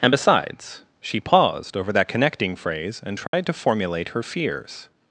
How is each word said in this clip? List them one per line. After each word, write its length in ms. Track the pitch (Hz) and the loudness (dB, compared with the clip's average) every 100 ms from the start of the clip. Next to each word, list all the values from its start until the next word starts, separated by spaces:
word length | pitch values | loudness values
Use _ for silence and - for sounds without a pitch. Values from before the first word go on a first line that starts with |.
And 100 | 123 | 4
besides, 720 | 135 - 127 71 - - - _ _ | 4 6 4 2 -12 -16 -20 _ _
she 180 | - 107 | -6 -6
paused 560 | - 185 123 73 - 101 | 4 4 6 0 -6 -6
over 160 | 95 | 0
that 160 | 101 92 | 0 2
connecting 480 | 113 147 - 98 90 | 2 0 0 -4 -4
phrase 460 | 87 78 87 117 - | -6 -4 -6 -8 -10
and 120 | 101 | -8
tried 300 | - 175 175 | -4 -4 -2
to 60 | |
formulate 580 | 160 135 110 92 85 85 | -2 0 0 0 -2 -4
her 120 | 117 | -6
fears. 680 | - 170 147 71 - - - _ _ | -6 -4 -4 -4 -10 -18 -20 _ _